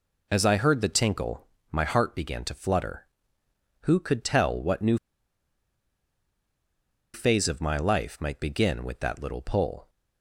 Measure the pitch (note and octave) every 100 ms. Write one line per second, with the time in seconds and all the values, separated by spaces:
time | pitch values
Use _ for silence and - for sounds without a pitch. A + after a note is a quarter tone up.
0 | _ _ _ G#2 G#2 G2+ C#3 C#3 G#2 -
1 | A2 - A#1 A#1 _ _ _ D#2 D#2 A#2+
2 | A#2 - D#2 B1 B1+ - - F#2 A1 G1+
3 | _ _ _ _ _ _ _ _ - F3
4 | - B2 - C3+ D#2 B1 D2 F#2 A2 A2+
5 | _ _ _ _ _ _ _ _ _ _
6 | _ _ _ _ _ _ _ _ _ _
7 | _ - B2 A2 E2+ D2 D#2 D2+ E2+ G2+
8 | A#1 - D2+ - D#2 C#2 G#2+ A#1+ B1 B1
9 | B1+ - C#2 A#1+ - G#2 F2+ - - _
10 | _ _